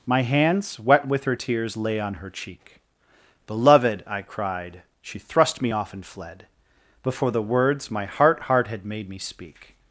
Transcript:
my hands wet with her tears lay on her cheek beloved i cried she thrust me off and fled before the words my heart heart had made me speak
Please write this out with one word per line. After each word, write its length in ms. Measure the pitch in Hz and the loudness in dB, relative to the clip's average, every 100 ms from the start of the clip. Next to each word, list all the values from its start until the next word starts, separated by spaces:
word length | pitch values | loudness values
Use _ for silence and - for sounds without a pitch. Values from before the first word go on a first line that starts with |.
my 180 | - 127 | 2 0
hands 560 | 123 143 160 196 196 - | 2 2 2 0 -4 -6
wet 280 | 110 139 139 | 4 4 4
with 180 | 135 | -2
her 100 | 135 | -2
tears 440 | 123 - 117 113 110 | -4 -2 -2 -2 -4
lay 220 | 110 107 | -2 -2
on 160 | 104 | -4
her 160 | 95 95 | -6 -10
cheek 520 | - - 90 - _ _ _ _ _ _ _ - | -12 -14 -16 -20 _ _ _ _ _ _ _ -8
beloved 560 | 110 131 147 120 101 - | 2 8 8 6 -2 -8
i 160 | 101 | -10
cried 600 | 98 - 98 92 87 90 _ _ | -8 -6 -4 -4 -8 -14 _ _
she 180 | - - | -14 -14
thrust 420 | - 160 156 - | 0 4 4 2
me 120 | 127 | -2
off 200 | 107 101 | -2 -6
and 140 | 98 | -10
fled 400 | - 98 82 82 - _ _ _ _ _ | -14 -14 -14 -14 -20 _ _ _ _ _
before 300 | 131 - 131 | -6 -2 0
the 100 | 113 | 0
words 480 | 107 123 131 143 - | 0 2 2 0 -6
my 160 | 107 | -6
heart 360 | 98 - 151 160 | -6 4 4 4
heart 260 | - 127 104 | 2 2 2
had 180 | 110 | -6
made 240 | 101 107 95 | -8 -8 -10
me 80 | 95 | -12
speak 560 | - - 87 - - _ _ | -12 -14 -18 -18 -20 _ _